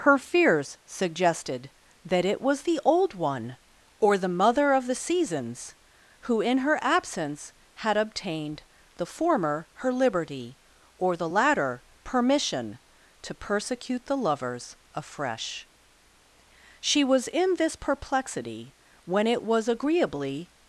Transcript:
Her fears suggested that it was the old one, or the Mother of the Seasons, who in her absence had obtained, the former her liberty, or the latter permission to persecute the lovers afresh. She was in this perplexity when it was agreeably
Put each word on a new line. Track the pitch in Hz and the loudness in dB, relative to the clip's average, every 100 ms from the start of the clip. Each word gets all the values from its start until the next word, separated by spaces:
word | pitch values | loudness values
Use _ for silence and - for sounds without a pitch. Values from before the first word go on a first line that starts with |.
Her | 294 277 | 6 4
fears | - 349 320 160 139 - | 4 4 6 4 0 -12
suggested | - - 185 160 180 165 - 127 135 _ _ _ | -16 -4 -4 2 2 2 -6 -8 -10 _ _ _
that | 165 180 | -2 0
it | 180 - | 0 0
was | 254 277 | 0 0
the | - 320 | 0 2
old | - 339 381 | 4 4 2
one, | 190 151 135 113 127 _ _ _ _ | -2 -4 -4 -8 -14 _ _ _ _
or | 208 202 | 2 4
the | 185 | 0
Mother | 175 208 240 285 | 4 4 4 4
of | 269 247 | 2 0
the | |
Seasons, | 254 - 349 302 156 117 120 - - _ _ _ - | -6 -2 0 0 -2 -6 -10 -14 -20 _ _ _ -14
who | - 226 | -2 0
in | 196 262 | 2 0
her | 269 311 | 2 0
absence | 254 349 349 202 147 147 - _ _ | 2 0 -2 -6 -6 -8 -14 _ _
had | - 220 208 | -6 0 0
obtained, | 214 - 190 160 151 151 - _ _ | 0 -4 -6 -6 -6 -10 -16 _ _
the | - | -10
former | 175 - 330 285 156 151 160 | -10 -2 0 2 2 -2 -6
her | - 254 | -4 -2
liberty, | 254 262 185 147 139 120 127 _ _ _ _ | 2 2 2 -4 -10 -12 -16 _ _ _ _
or | 185 | 0
the | 175 165 | 0 0
latter | 185 269 254 139 123 - - | 2 2 2 0 -2 -12 -20
permission | - 254 247 285 - 139 113 110 _ _ _ _ | -2 0 4 2 0 -4 -6 -12 _ _ _ _
to | - | -14
persecute | 185 - 208 - 247 - 247 - | -14 -4 -4 -2 -8 -4 -6 -2
the | 277 | -2
lovers | 190 143 127 123 - - _ | 0 0 -4 -8 -12 -20 _
afresh. | - - - 135 113 - - - _ _ _ _ _ _ _ _ - - - | -12 -12 -6 -6 -4 -8 -12 -16 _ _ _ _ _ _ _ _ -20 -20 -8
She | - 294 | 0 2
was | 269 262 240 | 4 4 2
in | 311 381 349 | 0 2 2
this | 320 - | 0 -2
perplexity | - 277 - 269 254 - 120 110 123 _ _ - - | -4 -4 -2 -4 -2 -8 -8 -10 -14 _ _ -20 -2
when | 190 220 | 0 2
it | 240 | 0
was | 208 226 220 | 2 0 2
agreeably | 233 285 349 208 143 139 139 175 _ | -2 0 2 0 -2 -4 -6 -10 _